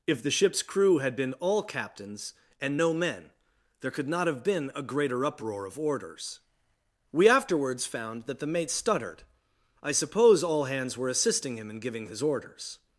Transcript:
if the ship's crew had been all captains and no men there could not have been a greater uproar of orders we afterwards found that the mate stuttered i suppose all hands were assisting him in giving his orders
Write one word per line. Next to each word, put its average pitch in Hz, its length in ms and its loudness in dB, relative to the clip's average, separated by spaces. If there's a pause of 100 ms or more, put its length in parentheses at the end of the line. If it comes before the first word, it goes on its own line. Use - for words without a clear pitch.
if 135 160 0
the 139 80 0
ship's - 320 2
crew 196 340 4
had 131 200 0
been 131 200 -2
all 196 280 0
captains 104 720 -10 (280)
and 143 180 -2
no 165 160 2
men 139 380 -4 (500)
there 131 100 -4
could 135 180 -4
not 170 180 0
have 135 160 -2
been 165 320 0
a 143 80 -8
greater 127 420 0
uproar 110 400 -4
of 95 140 -10
orders 117 640 -6 (720)
we 180 180 6
afterwards 147 560 2
found 113 400 -8
that 135 140 -8
the 151 80 -6
mate 165 240 -2
stuttered 120 540 -2 (600)
i 147 80 -4
suppose 185 520 6
all 151 220 0
hands 131 320 -4
were 131 120 -2
assisting 127 480 0
him 107 140 -10
in 110 80 -10
giving 110 280 -6
his 110 160 -8
orders - 560 -4 (200)